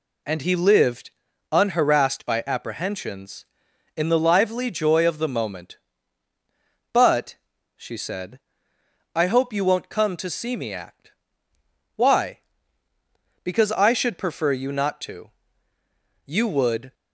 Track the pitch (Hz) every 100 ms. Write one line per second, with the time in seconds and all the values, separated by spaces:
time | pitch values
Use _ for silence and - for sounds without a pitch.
0 | _ _ - 160 151 175 185 208 131 120
1 | - _ _ _ _ 160 202 160 147 147
2 | 135 - - 117 127 127 120 104 185 208
3 | 110 98 98 - _ _ _ _ _ -
4 | 160 165 160 180 214 233 254 165 156 160
5 | 170 151 151 120 110 95 87 - _ _
6 | _ _ _ _ _ _ _ _ _ 240
7 | 247 123 - - _ _ _ _ - 113
8 | - 95 92 131 _ _ _ _ _ _
9 | _ 165 180 233 254 208 185 185 - -
10 | 214 175 185 - 233 233 120 92 87 _
11 | _ _ _ _ _ _ _ _ _ -
12 | 254 202 98 98 _ _ _ _ _ _
13 | _ _ _ _ - 208 214 208 208 247
14 | 247 185 180 - 151 135 135 139 143 -
15 | - 92 101 _ _ _ _ _ _ _
16 | _ _ - 170 233 147 123 113 127 _
17 | _